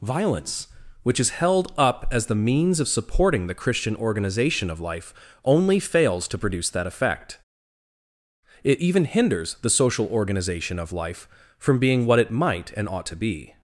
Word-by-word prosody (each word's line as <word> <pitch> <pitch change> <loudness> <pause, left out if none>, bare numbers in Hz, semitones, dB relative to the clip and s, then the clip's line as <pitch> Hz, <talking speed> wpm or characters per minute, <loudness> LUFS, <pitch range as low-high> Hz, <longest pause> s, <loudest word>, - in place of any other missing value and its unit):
Violence, - - -2 0.4
which 125 +1 +1
is 125 -2 +4
held 180 +5 +1
up 130 -4 +2
as 120 -2 0
the 115 - -1
means 145 +12 +2
of 145 - 0
supporting 115 - +1
the 90 - -6
Christian 115 0 -2
organization 110 - -1
of 80 0 -9
life, 85 -1 -8 0.3
only 180 +9 +5
fails 165 - +2
to - - -6
produce 90 -5 -2
that 90 0 -4
effect, - - -3 1.2
it 140 -1 +3
even 180 +1 +3
hinders 140 - 0
the 115 - -3
social 115 -2 +4
organization 95 -6 -2
of 85 0 -8
life 85 0 -7 0.3
from 135 -3 +2
being 130 -2 +3
what 120 0 +6
it 115 - +2
might 85 -6 -1
and 105 -1 -4
ought 95 -3 -7
to 85 - -8
be. 100 -7 -5
115 Hz, 165 wpm, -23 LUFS, 90-140 Hz, 1.2 s, what